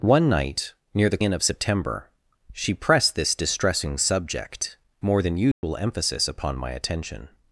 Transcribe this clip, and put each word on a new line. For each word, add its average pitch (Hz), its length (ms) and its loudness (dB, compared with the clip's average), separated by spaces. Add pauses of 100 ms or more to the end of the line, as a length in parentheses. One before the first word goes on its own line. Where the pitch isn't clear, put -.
One 147 280 6
night, 71 440 0 (220)
near 104 140 4
the 98 140 0
in 101 140 2
of 82 80 -4
September, 78 680 -2 (420)
she - 220 -4
pressed - 420 2
this - 200 -2
distressing 78 640 -2
subject - 800 -4 (240)
more 101 180 2
than 85 160 0
usual 92 380 0
emphasis - 520 -2
upon 71 300 -4
my 64 140 -6
attention. 80 560 -6 (240)